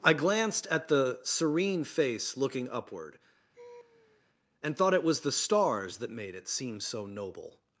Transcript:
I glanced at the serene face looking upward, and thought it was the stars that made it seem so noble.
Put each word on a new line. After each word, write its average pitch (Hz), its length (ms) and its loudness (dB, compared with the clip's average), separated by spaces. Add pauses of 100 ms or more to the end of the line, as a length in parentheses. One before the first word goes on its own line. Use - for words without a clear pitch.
I 160 100 8
glanced 196 580 2
at 156 160 0
the 135 340 4
serene 170 640 0
face 127 520 -2
looking 131 340 -2
upward, 92 500 -8 (1400)
and 151 120 -4
thought 185 200 4
it 160 80 2
was 160 160 2
the 143 120 -2
stars 117 680 2
that 120 120 -8
made 101 240 -8
it 92 160 -12
seem 117 300 -6
so 107 260 -6
noble. 95 560 -10 (180)